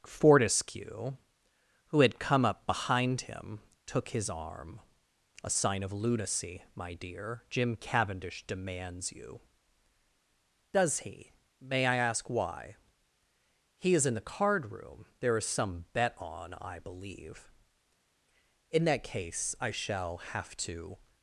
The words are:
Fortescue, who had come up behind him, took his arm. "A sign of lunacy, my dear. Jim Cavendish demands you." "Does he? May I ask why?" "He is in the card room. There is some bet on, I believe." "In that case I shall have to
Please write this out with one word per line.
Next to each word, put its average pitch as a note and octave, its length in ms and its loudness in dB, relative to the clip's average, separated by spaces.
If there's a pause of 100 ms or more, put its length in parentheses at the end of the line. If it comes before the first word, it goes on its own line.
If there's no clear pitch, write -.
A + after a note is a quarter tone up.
Fortescue, B2+ 1120 4 (720)
who D3+ 140 6
had A#2+ 180 6
come C3+ 260 4
up G#2 200 0
behind B2+ 560 2
him, - 400 -10 (240)
took - 240 -2
his G#2+ 200 -2
arm. D#2+ 520 -8 (640)
"A - 60 -6
sign G2 340 0
of F#2+ 100 -6
lunacy, G2+ 720 -2 (120)
my F2 180 -10
dear. F#2+ 560 -10
Jim B2 280 0
Cavendish G2 680 -2
demands F#2 640 -8
you." - 300 -16 (1300)
"Does F#3 260 4
he? - 340 -14 (280)
May C3 240 0
I B2+ 120 4
ask A#2+ 320 0
why?" F2 480 -2 (960)
"He F#3 200 4
is C#3+ 120 6
in A#2+ 80 2
the G#2+ 60 -4
card G3 500 0
room. - 360 -14 (120)
There A#2+ 180 4
is A2 100 0
some F2+ 460 -2
bet A#2+ 240 2
on, E2+ 380 -10
I F2+ 240 -10
believe." F#2 720 -12 (1200)
"In E3 140 4
that C#3+ 180 2
case - 560 -6
I A#2 120 -2
shall F2+ 460 -4
have - 400 -8
to E2+ 400 -8 (240)